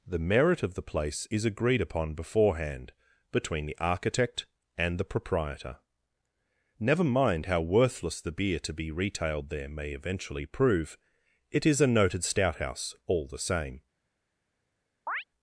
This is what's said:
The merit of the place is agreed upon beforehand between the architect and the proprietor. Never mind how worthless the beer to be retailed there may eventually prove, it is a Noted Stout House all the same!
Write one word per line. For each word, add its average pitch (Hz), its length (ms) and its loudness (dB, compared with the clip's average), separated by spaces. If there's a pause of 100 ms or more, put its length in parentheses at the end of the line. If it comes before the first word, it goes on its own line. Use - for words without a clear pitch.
The 90 120 -2
merit 117 440 4
of 90 100 -4
the - 80 -8
place - 480 -4
is 107 140 -2
agreed 117 380 0
upon 80 320 -2
beforehand 80 800 0 (380)
between 78 340 -2
the 76 140 -8
architect 90 680 -2 (320)
and 87 200 0
the 87 60 -2
proprietor. 73 720 -4 (1000)
Never 147 240 2
mind 120 440 2
how 87 140 2
worthless 90 600 2
the 85 100 -6
beer 87 300 0
to - 120 -8
be 80 180 -6
retailed 78 580 -2
there 71 200 -6
may 73 240 -8
eventually 73 540 -6
prove, 104 520 0 (520)
it 147 160 0
is 147 140 4
a 143 80 6
Noted 101 380 4
Stout 90 320 0
House - 360 -6 (140)
all 80 200 2
the 64 120 -12
same! 71 420 -4 (1600)